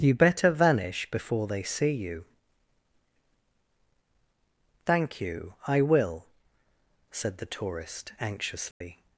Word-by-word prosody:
You 140 Hz, -3 st, +6 dB
better 175 Hz, +6 st, +7 dB
vanish 150 Hz, -, +3 dB
before 115 Hz, -1 st, -2 dB
they 100 Hz, -2 st, -4 dB
see 145 Hz, +10 st, 0 dB
you." 90 Hz, -, -7 dB, 2.6 s
"Thank 170 Hz, -3 st, +1 dB
you. 90 Hz, -1 st, -7 dB
I 140 Hz, 0 st, +4 dB
will," 125 Hz, -, +3 dB, 0.9 s
said -, -, -4 dB
the -, -, -9 dB
tourist, 85 Hz, -4 st, -8 dB
anxiously. 90 Hz, -4 st, -6 dB
110 Hz, 100 wpm, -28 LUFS, 90-150 Hz, 2.6 s, better